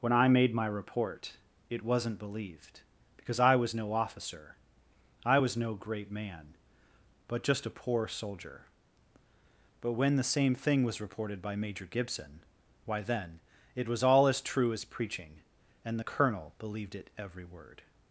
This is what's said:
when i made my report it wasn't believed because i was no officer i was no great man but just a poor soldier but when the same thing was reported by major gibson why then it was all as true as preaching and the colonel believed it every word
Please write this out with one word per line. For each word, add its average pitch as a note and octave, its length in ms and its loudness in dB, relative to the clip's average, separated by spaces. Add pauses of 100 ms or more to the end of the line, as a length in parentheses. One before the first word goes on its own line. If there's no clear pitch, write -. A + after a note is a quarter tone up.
when A#2+ 120 2
i B2 140 8
made B2+ 280 6
my A2+ 100 0
report G#2 680 -6 (360)
it A2+ 160 -6
wasn't A#2 320 0
believed G2+ 640 -12 (360)
because A#2+ 220 -4
i B2+ 160 8
was A#2+ 200 0
no G#2+ 180 -4
officer G2 600 -6 (680)
i B2+ 140 4
was B2+ 220 2
no A#2 160 -2
great G#2 360 -8
man F#2 460 -10 (720)
but A#2+ 160 -4
just - 220 0
a G#2+ 120 -8
poor A#2 300 -2
soldier F2 580 -10 (1160)
but A#2+ 100 -2
when C#3 240 2
the C3 80 2
same C#3 320 2
thing C#3 280 2
was A2 180 -2
reported G#2 400 -6
by G2+ 160 -4
major G2+ 280 -6
gibson D#2+ 600 -6 (400)
why G#2+ 160 -2
then F#2 380 -4 (360)
it A#2+ 140 -4
was A#2 120 0
all C3 260 8
as C3 120 2
true B2 320 0
as G#2+ 140 -6
preaching D#2+ 560 -8 (420)
and A2+ 160 -2
the A2+ 60 -4
colonel G#2 560 -2
believed G#2+ 360 -8
it G2 220 -12
every F#2 300 -10
word D#2+ 340 -18 (300)